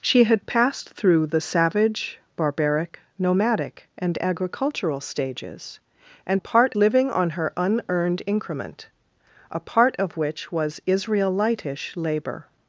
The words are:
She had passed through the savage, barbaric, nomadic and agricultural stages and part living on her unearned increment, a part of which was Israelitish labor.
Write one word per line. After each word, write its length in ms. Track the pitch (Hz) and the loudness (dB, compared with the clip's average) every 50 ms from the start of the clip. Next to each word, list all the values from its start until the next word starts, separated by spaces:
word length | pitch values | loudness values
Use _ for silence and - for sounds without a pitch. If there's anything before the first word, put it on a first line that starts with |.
| - | -4
She 200 | - - 247 233 | 4 6 6 6
had 240 | 208 240 214 _ | 6 4 0 _
passed 420 | - - 233 240 269 - - - - | -2 0 2 2 2 0 -6 -16 -16
through 380 | _ - - 190 170 160 156 | _ 2 4 4 4 4 2
the 140 | 151 165 156 | 2 0 -2
savage, 760 | - - - 170 165 165 165 208 214 226 214 - - - - _ _ _ _ | -2 0 2 2 2 2 4 2 2 2 0 -4 -10 -10 -12 _ _ _ _
barbaric, 640 | - 160 147 143 - 151 147 147 151 170 - - - _ _ _ - | -2 -2 0 0 0 0 2 2 0 -2 -4 -10 -20 _ _ _ -2
nomadic 680 | 185 180 185 190 202 240 233 180 143 127 _ - - _ _ - | 0 2 2 2 2 2 0 -2 -2 -6 _ -18 -20 _ _ -4
and 200 | 180 175 165 - | -4 -2 -2 0
agricultural 800 | - 185 180 - 180 185 - - 262 294 285 - - 165 143 139 | -2 -2 -2 -2 -4 -6 -4 -2 -4 -2 -2 -2 -2 -2 -2 -2
stages 800 | - - - - 135 135 127 - - 87 82 - - - - - _ _ _ _ _ - - _ _ | -6 -6 -4 -4 -4 -4 -4 -8 -10 -12 -12 -12 -14 -18 -18 -20 _ _ _ _ _ -20 -20 _ _
and 160 | - 190 | -2 -2
part 360 | 196 _ - - 233 247 247 - | -2 _ 2 4 4 4 4 2
living 340 | 208 208 214 220 254 262 269 | 2 2 4 4 2 2 2
on 200 | 220 - 180 170 | 0 0 -2 -2
her 220 | 151 175 160 - - | -2 -2 -4 -4 -2
unearned 680 | - 180 190 214 233 - - 180 175 170 175 175 180 - | -2 0 0 0 0 0 -2 -2 0 0 0 -2 -2 -2
increment, 600 | 202 208 214 - - 156 135 101 82 76 - - _ _ _ _ _ _ _ _ _ _ - - _ | -2 -2 -2 -2 -4 -6 -6 -6 -8 -10 -16 -20 _ _ _ _ _ _ _ _ _ _ -20 -18 _
a 80 | - 165 | -10 -10
part 360 | _ - - 226 240 - - | _ 0 4 4 4 4 4
of 200 | - 196 175 - | 0 -4 -4 0
which 340 | 160 156 147 160 - - - | -2 -2 -2 -2 -6 -12 -6
was 280 | 180 165 156 151 151 - _ | -2 -2 -2 -2 -4 -4 _
Israelitish 1080 | - 185 196 - 226 214 202 196 190 185 196 208 226 233 - - 147 139 - - - - | 0 0 0 0 0 0 2 2 2 2 0 0 0 0 -2 -4 -8 -6 -6 -10 -10 -6
labor. 520 | 170 160 160 156 156 - 131 - 160 - _ _ _ _ | -4 -2 0 -2 -2 -2 -6 -8 -8 -12 _ _ _ _